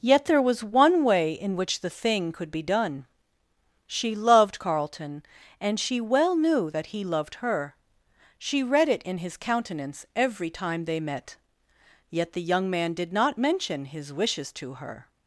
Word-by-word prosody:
Yet 275 +3 +6
there 305 -5 +5
was 245 -3 +1
one 280 +10 +6
way 180 - +3
in 195 +3 -5
which 185 0 -2
the 180 - -4
thing 190 -3 -1
could 165 -1 -10
be 160 0 -5
done. 170 - -2 0.8
She 225 -2 -3
loved 220 -1 +6
Carlton, 150 -2 -4 0.4
and 205 +1 -1
she 250 -2 -1
well 275 +10 +3
knew 315 - +2
that 155 0 -5
he 210 -2 -7
loved 160 -4 -4
her; 205 -13 -3 0.6
she 280 -1 -1
read 290 +5 +4
it - - +1
in 185 0 -6
his 175 -1 -8
countenance 170 - -4
every 225 -9 -1
time 165 -1 -5
they 165 -1 -3
met, 145 -4 -8 0.7
yet 170 0 -3
the 175 - -4
young 180 +2 0
man 170 -2 -1
did 175 +1 -6
not 230 +5 +2
mention 255 - -1
his 145 0 -12
wishes 170 -4 -2
to 135 -2 -11
her. - - -14
185 Hz, 175 wpm, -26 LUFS, 160-235 Hz, 0.8 s, Yet